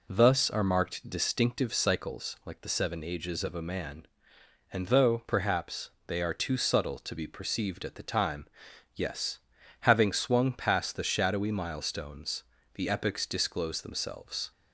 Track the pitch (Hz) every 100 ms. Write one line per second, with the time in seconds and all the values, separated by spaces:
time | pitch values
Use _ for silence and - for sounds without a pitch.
0 | - 98 120 135 - 107 98 92 90 -
1 | 117 90 - - 120 - 120 - - 92
2 | - 64 - - - - - - 90 82
3 | 78 87 87 82 95 85 82 92 78 71
4 | - _ _ - - _ _ 95 92 127
5 | 127 117 - 104 95 87 - - - _
6 | - 87 87 - - - - 117 87 67
7 | - 82 78 - 98 - 101 87 - -
8 | - 110 92 73 - - - - _ -
9 | 78 - - - _ _ - - - 110
10 | 104 - - 123 131 - - 92 - -
11 | 90 - 95 101 107 104 85 76 - -
12 | 73 73 76 - _ _ _ - 90 101
13 | 107 - - 92 - 95 82 - - -
14 | - - - - - _ _